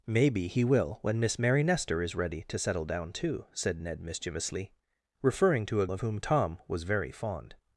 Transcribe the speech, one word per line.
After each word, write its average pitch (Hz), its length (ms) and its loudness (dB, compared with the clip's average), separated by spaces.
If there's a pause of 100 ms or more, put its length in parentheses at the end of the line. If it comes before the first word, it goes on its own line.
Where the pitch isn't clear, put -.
"Maybe 113 400 4
he 123 160 2
will 120 380 2
when 110 180 0
Miss 113 180 0
Mary 127 260 4
Nestor 151 380 0
is 85 140 -2
ready 82 320 -2
to 110 100 -6
settle 90 280 -2
down 82 280 -4
too," - 400 -4
said 87 260 -2
Ned 82 220 -6
mischievously, 85 720 -6 (500)
referring 135 460 4
to 107 140 2
a 95 100 4
of 95 120 -4
whom 110 200 -2
Tom 98 480 0
was 85 160 -2
very 90 280 0
fond. 80 440 -8 (200)